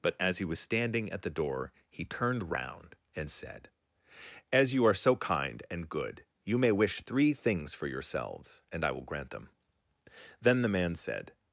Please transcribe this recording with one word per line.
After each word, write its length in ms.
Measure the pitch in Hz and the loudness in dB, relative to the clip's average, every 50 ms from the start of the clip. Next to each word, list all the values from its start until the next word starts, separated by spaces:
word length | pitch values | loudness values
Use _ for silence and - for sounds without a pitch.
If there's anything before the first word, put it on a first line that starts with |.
But 140 | - 87 - - | 0 -2 0 2
as 200 | 92 92 90 - | 0 0 0 0
he 60 | 98 | -2
was 140 | 78 82 | -2 -2
standing 540 | - - - 113 113 120 117 110 117 107 - | -4 -2 -2 0 0 0 0 0 -2 -2 -4
at 120 | - 101 | -8 -6
the 80 | - - | -6 -4
door 420 | 76 80 78 71 65 65 65 69 _ _ _ _ | -2 -2 -2 -2 -2 -4 -6 -8 _ _ _ _
he 160 | - - 82 | -10 -10 -10
turned 460 | - - - 120 120 127 120 92 80 | -8 -4 -2 -2 -2 0 -2 -4 -4
round 440 | 82 69 62 65 80 - - - - _ _ _ _ | -4 -4 -4 -6 -10 -14 -18 -20 -20 _ _ _ _
and 120 | - 76 76 | -8 -8 -6
said, 400 | - - - - - - - - _ _ _ _ _ _ _ _ - - - - - - _ _ | -6 -8 -10 -10 -14 -16 -18 -20 _ _ _ _ _ _ _ _ -20 -20 -20 -20 -20 -20 _ _
"As 200 | - 131 135 127 | 4 4 4 4
you 120 | 131 131 120 | 4 6 6
are 100 | 110 104 | 6 6
so 220 | - - 131 131 | 6 4 4 4
kind 480 | - - - 90 71 69 67 57 - - _ | 4 0 -2 0 0 -2 -4 -8 -10 -10 _
and 200 | 90 87 82 78 | -8 -8 -6 -6
good, 360 | - 76 67 52 - - - _ _ _ _ | -4 -4 -4 -4 -8 -12 -20 _ _ _ _
you 120 | 98 110 | 0 2
may 140 | 123 127 117 | 4 4 4
wish 300 | 104 98 110 98 - - | 6 6 4 4 2 -6
three 320 | - - 113 135 147 147 | -8 -2 2 4 4 4
things 420 | 147 - - - 101 82 73 73 - | 2 2 0 0 0 2 -2 -6 -8
for 140 | - 78 69 | -6 -6 -6
yourselves 760 | 65 67 - - - 73 58 50 50 50 - - - - _ _ | -6 -6 -6 -4 -4 -4 -4 -6 -10 -12 -14 -18 -20 -20 _ _
and 140 | - 85 80 | -6 -2 -2
I 80 | 73 | -2
will 120 | 65 65 65 | -2 -4 -6
grant 260 | 67 - 73 69 64 | -6 -8 -8 -8 -8
them." 180 | - 53 - - _ _ _ _ _ _ _ _ _ _ _ - - - - - - _ | -10 -12 -12 -14 _ _ _ _ _ _ _ _ _ _ _ -20 -20 -20 -20 -20 -20 _
Then 220 | - 120 127 127 | 4 4 6 6
the 60 | 120 110 | 4 2
man 260 | 98 92 90 85 85 | 4 2 2 2 0
said 380 | - - - 57 50 - - - _ _ _ | -2 -4 -4 -4 -6 -8 -12 -20 _ _ _